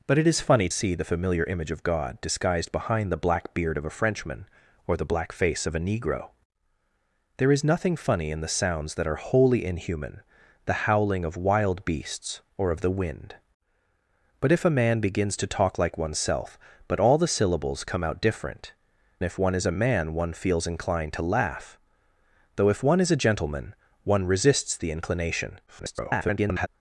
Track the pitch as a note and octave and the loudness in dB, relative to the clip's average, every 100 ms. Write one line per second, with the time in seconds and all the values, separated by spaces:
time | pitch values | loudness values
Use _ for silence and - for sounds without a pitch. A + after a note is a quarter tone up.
0 | - C#3+ D#3+ D#3 - C3 F2+ - G2+ E2+ | 2 4 4 2 4 4 4 0 -2 -2
1 | F#2 E2+ F#2 F2 - F2+ D2+ D#2 - E2 | -2 0 0 0 0 -2 -4 -4 -2 0
2 | C2 - - - F#2+ F2 - D#2+ - A2 | -2 -6 -6 -2 0 0 -2 -6 -2 -2
3 | G2+ E2+ F2 E2+ - - E2 D2 D2+ - | 0 0 2 0 -2 -2 0 -2 -4 -2
4 | A2 G#2 D#2+ A#1+ - _ _ _ - E2+ | -2 -2 -8 -10 -14 _ _ _ -2 -2
5 | D2+ E2+ E2 - F2+ - E2 D#2+ F2 A2 | 0 -2 -2 0 0 0 -4 -2 -2 -2
6 | E2 B1+ - _ _ _ _ _ _ _ | -2 -4 -8 _ _ _ _ _ _ _
7 | _ _ _ - C3 C#3+ D3 E3 F#3 E3+ | _ _ _ 2 4 4 4 2 2 0
8 | - G2 D#2 D#2 D#2 - F#2+ E2 D2+ - | 0 0 0 -4 -2 0 0 0 -4 -4
9 | D#2+ D2+ - C3 C3 A#2+ F2+ F2 - E2 | -2 -2 2 4 6 4 0 -4 -4 -6
10 | C2+ - _ _ - _ - F#2 - G#2+ | -6 -12 _ _ -20 _ -4 -2 2 2
11 | G#2 F#2+ E2 F2 F#2 F#2+ G2+ F#2 - D2+ | 2 0 -2 -2 2 2 2 0 -2 -4
12 | - - - - _ - F#2+ E2 F2+ G2 | -4 -12 -12 -14 _ -2 0 2 0 0
13 | F2 B1+ - - _ _ _ _ _ _ | -4 -6 -14 -20 _ _ _ _ _ _
14 | _ _ _ _ C3+ E3+ F3+ C#3 A#2 A2+ | _ _ _ _ 2 4 4 4 4 2
15 | G#2 G2+ G2+ - F#2+ - F#2 - F2 - | 2 0 -2 -2 -4 2 0 2 -2 0
16 | D#2+ D#2 - C#2+ - - - - - F2+ | -4 -2 -2 -2 -4 -16 -20 -20 -4 2
17 | G#2+ D#3 E3+ - F#2+ E2+ C#2 C#2 - F2+ | 4 4 2 2 0 2 -2 -6 -6 -4
18 | E2 - A2 - C2 - - _ _ _ | -4 0 -2 0 -10 -10 -18 _ _ _
19 | _ _ F2+ - F#2+ F#2 F2 E2+ B2 A2 | _ _ -6 0 0 2 0 0 0 0
20 | D#2 D#2+ E2+ E2 F#2+ E2+ E2+ E2 - E2+ | -2 -2 -4 -2 0 0 -2 -6 -4 -4
21 | D#2 - E2 A2 G2 - - - _ _ | -4 -4 -2 0 -2 -6 -16 -20 _ _
22 | _ _ _ _ _ - G2+ G#2 C3 F3+ | _ _ _ _ _ 2 2 4 2 2
23 | F3 D3+ A#2 G#2 D2+ D2 A#1+ - _ _ | 2 2 2 2 -2 -4 -10 -18 _ _
24 | - G2+ F2+ F#2+ C#3 C3 - - E2 D#2 | 0 2 4 4 4 2 -2 -6 -4 -4
25 | - F2 E2 - G#1 - _ - - - | -4 -2 -2 -4 -6 -12 _ -14 -10 -8
26 | - G#2+ - G2+ G#2 F2+ - _ | -4 -2 0 0 0 0 -4 _